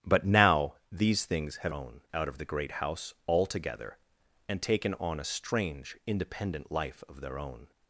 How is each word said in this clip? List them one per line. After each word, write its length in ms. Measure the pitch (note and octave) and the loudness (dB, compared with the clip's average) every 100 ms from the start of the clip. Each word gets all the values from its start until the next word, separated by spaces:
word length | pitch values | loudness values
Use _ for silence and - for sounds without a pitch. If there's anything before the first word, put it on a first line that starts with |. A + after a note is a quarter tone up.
But 200 | - F#2+ | 4 4
now 500 | F#2+ G#2 G2+ D#2 C#2+ - _ | 6 8 8 8 2 -6 _
these 340 | F2+ G#2+ G#2 | 0 2 2
things 320 | - E2+ D2+ - | 0 -2 -4 -6
have 160 | F2 | -6
own 300 | D2 B1+ C2 _ | -6 -10 -14 _
out 160 | D#2+ D2 | -4 -4
of 80 | C2+ | -6
the 80 | |
Great 280 | D2+ D2 C#2+ | -6 -4 -4
House 420 | - C#2+ D#2 - - - | -4 -4 -4 -10 -10 2
altogether, 720 | E2+ F#2+ G2 D2+ A1 A1 - _ _ _ _ - | 2 2 -2 -6 -8 -12 -16 _ _ _ _ -8
and 140 | F#2+ | -6
taken 340 | - A2 G#2 | 0 0 0
on 240 | - F2 D2+ | -2 -4 -4
a 60 | |
strange 720 | C#2+ - - A#2 F#2 C#2 C2+ - - | -6 -8 -2 -2 -2 -6 -12 -10 -4
independent 640 | G2+ F#2 - G2+ D#2 C#2+ | -2 -2 -4 -4 -4 -4
life 320 | D#2 D2+ - - | -2 -4 -8 -18
of 120 | C#2 | -10
their 180 | C2+ C2+ | -8 -6
own. 300 | C#2+ A#1+ C#2+ _ | -8 -10 -18 _